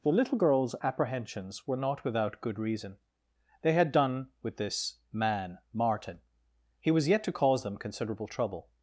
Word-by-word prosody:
The 150 - +4
little 255 - +4
girl's 135 - +4
apprehensions 110 -7 -3
were 130 -2 0
not 135 +2 -2
without 115 -5 -1
good 110 -4 -4
reason. 110 -3 -4 0.7
They 160 - +5
had 170 -2 +5
done 130 -2 +3
with 115 - -6
this 100 -10 -2
man 105 -5 -1 0.2
Martin. 110 -6 -1 0.6
He 160 - +3
was 160 -1 +4
yet 215 +2 +5
to 180 - -2
cause 135 -6 +4
them 100 0 -6
considerable 105 0 -5
trouble. - - -4
115 Hz, 165 wpm, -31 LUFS, 105-140 Hz, 0.7 s, They